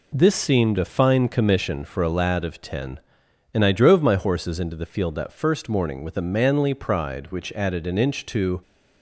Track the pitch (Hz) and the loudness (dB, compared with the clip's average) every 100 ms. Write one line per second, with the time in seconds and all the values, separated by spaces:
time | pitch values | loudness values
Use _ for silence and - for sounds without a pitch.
0 | _ 135 180 - - 131 113 98 87 - | _ 2 4 4 2 4 4 2 -2 2
1 | 131 131 123 - 107 95 - 71 71 - | 2 4 2 2 2 2 0 -6 -6 -2
2 | 82 85 90 90 82 - - 73 65 65 | 0 0 0 -2 -4 -10 -12 -10 -8 -12
3 | _ _ _ _ _ 113 101 92 135 190 | _ _ _ _ _ 0 2 6 6 6
4 | 139 95 101 87 90 82 85 80 82 - | 4 2 0 -2 -4 -6 -6 -6 -8 -4
5 | 87 78 - - 156 156 - 104 82 67 | -4 -4 -10 -4 -4 -4 -4 -2 -2 -6
6 | 80 98 90 104 127 143 143 135 - 92 | -8 -6 -2 0 2 2 0 -2 -2 -2
7 | 73 67 76 92 - - 98 90 85 92 | -2 -6 -8 -10 -8 -4 -2 -2 -2 0
8 | 135 - - 110 92 90 _ _ _ _ | 0 -2 -6 -2 -2 -2 _ _ _ _